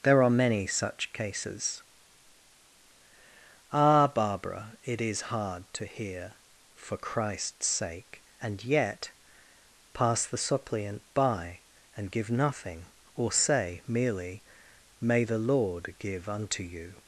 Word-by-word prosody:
There 135 -1 +9
are 125 - +6
many 120 -5 +4
such - - -1
cases. - - -4 1.9
Ah, 145 -1 +7
Barbara, 105 -1 -3
it 120 -3 -4
is 110 -4 -2
hard 95 -4 -5
to - - -5
hear 95 -5 -9 0.4
"For - - -8
Christ's 105 -4 -3
sake!" - - -2 0.2
and 105 -1 -7
yet 150 +4 +1 0.8
pass 115 -3 +3
the 125 - -5
suppliant 110 -7 -2
by 100 - +1 0.4
and 100 -3 -7
give 115 +1 -3
nothing, 120 - -1 0.3
or - - -1
say 85 -1 +3
merely: 110 -6 -2 0.6
"May 120 0 +4
the 115 0 -1
Lord 110 -8 0
give 95 -2 -7
unto 105 -1 -3
you!" 85 +1 -12
110 Hz, 115 wpm, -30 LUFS, 95-125 Hz, 1.9 s, There